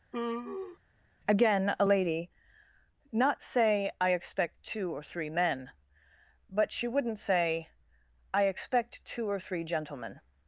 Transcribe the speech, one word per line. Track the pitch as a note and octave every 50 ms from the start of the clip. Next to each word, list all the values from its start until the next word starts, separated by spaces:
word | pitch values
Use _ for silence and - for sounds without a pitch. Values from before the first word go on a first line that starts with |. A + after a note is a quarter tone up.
| _ _ - A#3+ A#3 A#3 A#3 A#3+ A#3+ A#3+ G4 F#4+ F#4+ F4+ F4 _ _ _ _ _ _ _ _ _ _ -
Again, | G#3+ G3 A#3+ A3 G#3 G3 F#3+ G3+ - -
a |
lady | G3+ F#3+ G3+ G3 F#3 E3+ D#3+ D#3+ F3 - _ _ _ _ _ - - _ _ _ _ _ _ _ _ _
not | - A3 B3 C#4+ - -
say, | - - - B3+ A3+ G#3+ G#3 G3+ G3 G3 - _
'I | F#3 F#3
expect | F3+ E3+ - - - - F3 E3 _ _
two | - - - A3 F#3+ F3
or | D3+ C3+
three | D#3+ - - F3 D#3 D3+
men,' | D#3 F3 F3+ E3+ C#3 C3 C3 B2+ - _ _ _ _ _ _ _ _ _ _ _ _ _ _ -
but | F#3+ G3+ G#3+ G#3
she | - - A#3+ A#3+
wouldn't | A#3 C#4 B3 A#3 A3 G3+
say, | - - F#3+ F3+ E3+ E3 D#3+ E3 D#3+ - _ _ _ _ _ _ _ _ _ _ _ _
'I | - G3+ G3+
expect | G3 F#3 - - - C4+ B3 A#3 - - - _
two | - - A#3+ A3+ G3+
or | G3+ F#3+
three | - - F#3 E3+ E3+
gentlemen.' | E3 E3+ D#3 D#3 - D3+ B2+ A#2+ G#2 G#2+ D3 _ _ _ _ _